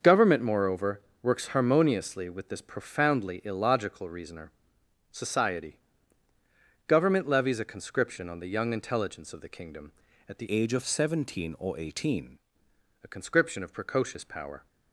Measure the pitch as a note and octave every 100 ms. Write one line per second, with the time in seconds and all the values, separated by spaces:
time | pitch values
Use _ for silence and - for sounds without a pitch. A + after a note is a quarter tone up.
0 | E3+ F#3+ A3 C#3 A#2 G#2 G2 F#2 G2+ G2
1 | _ _ B2 B2 - C3+ B2 C#3+ D#3+ G#2+
2 | - F#2+ F2+ F2+ - G2 - - - -
3 | D3 C#3 F#2+ F2+ G#2 F#2+ A2 B2+ G#2 -
4 | F#2 E2+ E2 E2 D#2 _ _ _ _ _
5 | _ - A#2 C3+ A2 F2 D#2 - _ _
6 | _ _ _ _ _ _ _ _ - D#3
7 | F#3+ F#3+ D3 C3+ C3 A2+ - G2 - -
8 | A#2+ - F2 E2+ F2+ G#2 A#2 A2+ - A#2
9 | G2 - D#2+ E2 D#2 - E2+ D2+ D2+ _
10 | _ _ - G2+ A2+ G#2 A2 B2 - -
11 | D3+ E3 C3 - E2 D#2 F#2 E2 D#2+ -
12 | D#3 G#2 B1 - _ _ _ _ _ _
13 | - G2 - E3 E3 - - - - C3+
14 | B2 - - D2+ C#2+ C#2+ _ _ _